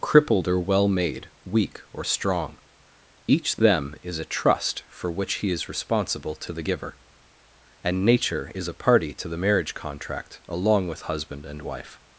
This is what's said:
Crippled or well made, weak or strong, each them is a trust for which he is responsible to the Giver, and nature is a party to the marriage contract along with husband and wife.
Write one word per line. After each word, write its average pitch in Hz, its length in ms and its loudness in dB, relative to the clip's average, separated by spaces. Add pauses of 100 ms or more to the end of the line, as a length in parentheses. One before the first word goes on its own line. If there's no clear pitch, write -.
Crippled 120 460 6
or 92 120 2
well 98 280 2
made, 87 420 0 (160)
weak 98 340 0 (140)
or - 120 -8
strong, - 580 -2 (680)
each - 300 2
them 82 440 4
is 87 160 -6
a 78 80 -6
trust - 640 0
for - 220 -4
which 92 240 -4
he 98 160 0
is 87 180 -4
responsible 85 680 -4
to - 180 -10
the 80 100 -6
Giver, - 380 -4 (840)
and 92 220 0
nature 82 480 2
is 90 140 -6
a 80 80 -6
party 87 400 2
to - 140 -10
the 82 80 -4
marriage 92 360 0
contract - 760 -8
along 95 400 2
with - 140 -8
husband 73 420 -6
and 73 160 -10
wife. 69 400 -10 (180)